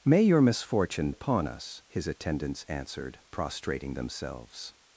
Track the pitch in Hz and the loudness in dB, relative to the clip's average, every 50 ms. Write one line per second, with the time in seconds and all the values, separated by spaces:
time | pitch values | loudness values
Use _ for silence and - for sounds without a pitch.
0 | _ 139 151 196 226 208 170 156 135 120 113 - - - 131 104 92 - - - | _ 6 6 6 8 6 8 8 8 6 4 2 -2 0 2 2 2 2 0 -2
1 | 76 71 69 _ - - 127 101 78 64 62 - - - - - _ _ - 92 | -2 -2 -2 _ -2 0 0 0 0 -2 -6 -10 -14 -14 -16 -18 _ _ -6 -4
2 | 76 82 73 _ - 85 78 71 76 71 69 - - - 78 71 67 - - 73 | -4 -4 -6 _ -4 -4 -4 -2 -4 -6 -8 -8 -8 -8 -8 -8 -8 -8 -10 -10
3 | 67 65 62 - _ _ - - 82 69 - - - - 69 67 71 67 65 65 | -10 -10 -12 -16 _ _ -6 -6 -6 -4 -6 -8 -6 -4 -4 -4 -6 -8 -6 -6
4 | 62 60 - - - 67 67 62 58 57 - - - - _ _ _ _ _ | -6 -8 -8 -8 -8 -8 -10 -10 -14 -16 -16 -16 -16 -16 _ _ _ _ _